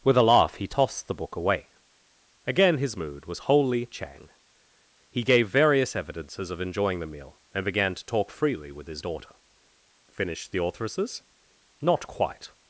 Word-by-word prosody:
With 135 Hz, -1 st, +5 dB
a 125 Hz, -, +9 dB
laugh 115 Hz, +1 st, +7 dB
he 100 Hz, -, -6 dB
tossed 135 Hz, +3 st, 0 dB
the -, -, -3 dB
book -, -, -9 dB
away -, -, 0 dB, 0.8 s
again. 185 Hz, -4 st, +5 dB
His 135 Hz, -4 st, -3 dB
mood 75 Hz, -5 st, -9 dB
was 85 Hz, -, -8 dB
wholly 130 Hz, -4 st, +3 dB
chang. 120 Hz, -, -13 dB, 0.8 s
He 120 Hz, -, -2 dB
gave 120 Hz, -3 st, +5 dB
various 135 Hz, 0 st, +4 dB
evidences 95 Hz, -2 st, -7 dB
of 90 Hz, 0 st, -6 dB
enjoying 90 Hz, 0 st, -1 dB
the 80 Hz, -, -7 dB
meal, 75 Hz, -3 st, -15 dB, 0.2 s
and 95 Hz, -1 st, -3 dB
began 100 Hz, -2 st, +1 dB
to -, -, -11 dB
talk 105 Hz, -4 st, -1 dB
freely 125 Hz, -, -2 dB
with 75 Hz, +2 st, -15 dB
his 75 Hz, -2 st, -9 dB
daughter. -, -, -9 dB, 0.7 s
'Finished 80 Hz, -2 st, -6 dB
the 95 Hz, -, -1 dB
authoresses?' 110 Hz, -, -4 dB, 0.6 s
'Not -, -, +1 dB
quite. -, -, -4 dB
105 Hz, 165 wpm, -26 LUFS, 90-130 Hz, 0.8 s, a